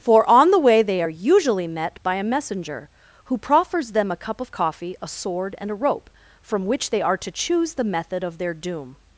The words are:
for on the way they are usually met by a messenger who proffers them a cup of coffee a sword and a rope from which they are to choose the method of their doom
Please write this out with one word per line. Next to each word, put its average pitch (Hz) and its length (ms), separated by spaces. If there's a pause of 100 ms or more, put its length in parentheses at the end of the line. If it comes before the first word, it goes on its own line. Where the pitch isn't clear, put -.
for 220 260
on 269 220
the 392 80
way 240 240
they 190 220
are 165 80
usually 202 580
met 165 380
by 185 100
a 196 80
messenger 190 640 (360)
who 262 120
proffers 302 540
them 202 220
a 170 40
cup - 220
of 254 140
coffee 175 500
a 175 60
sword 190 500
and 208 120
a 214 40
rope 226 340 (320)
from 196 260
which 247 240
they 208 100
are 175 160
to - 160
choose 339 400
the 262 100
method 180 400
of 170 160
their 175 160
doom 156 400 (220)